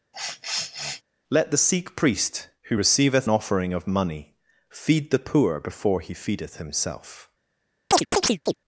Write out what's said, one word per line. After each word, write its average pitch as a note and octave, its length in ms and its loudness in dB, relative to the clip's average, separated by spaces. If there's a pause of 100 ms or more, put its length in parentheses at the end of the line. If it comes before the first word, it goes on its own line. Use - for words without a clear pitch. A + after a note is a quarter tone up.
(1300)
Let D3+ 220 2
the C#3 80 2
Sikh - 380 0
priest - 540 0 (180)
who A#2 100 0
receiveth C3 540 2
offering F#2+ 440 2
of F2 140 -4
money F#2 480 -2 (360)
feed D#3 400 0
the C3 80 4
poor F#2+ 400 2
before F#2 420 -2
he E2+ 140 -12
feedeth - 420 -6
himself. - 720 -8 (1400)